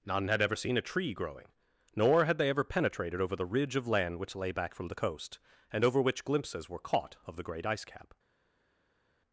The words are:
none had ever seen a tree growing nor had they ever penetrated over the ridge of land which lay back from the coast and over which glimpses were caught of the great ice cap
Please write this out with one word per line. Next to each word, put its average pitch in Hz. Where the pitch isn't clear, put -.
none 98
had 104
ever 104
seen 123
a 110
tree 175
growing 73
nor 143
had 160
they 147
ever 139
penetrated 98
over 92
the 90
ridge 123
of 127
land 92
which 95
lay 95
back 87
from 90
the 85
coast -
and 110
over 127
which 127
glimpses 135
were 87
caught -
of 82
the 85
great 82
ice 107
cap -